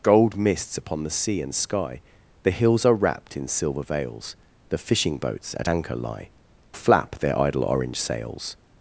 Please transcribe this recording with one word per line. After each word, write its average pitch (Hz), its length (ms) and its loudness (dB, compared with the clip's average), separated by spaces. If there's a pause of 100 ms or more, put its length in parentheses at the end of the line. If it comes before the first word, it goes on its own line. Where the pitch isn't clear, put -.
Gold 107 320 6
mists 101 440 -2
upon 78 240 -8
the 78 80 -4
sea 98 300 -2
and 67 120 -6
sky, 69 480 -6 (420)
The 95 80 4
hills 117 340 2
are 120 100 8
wrapped - 420 -2
in 69 100 -6
silver 71 360 -2
veils, 65 520 -8 (340)
The 80 100 -2
fishing 80 400 0
boats - 400 -6
at - 100 0
anchor 85 280 -2
lie, 57 360 -8 (420)
Flap - 460 2
their 71 180 0
idle 69 260 0
orange 62 360 -2
sails. - 580 -8 (240)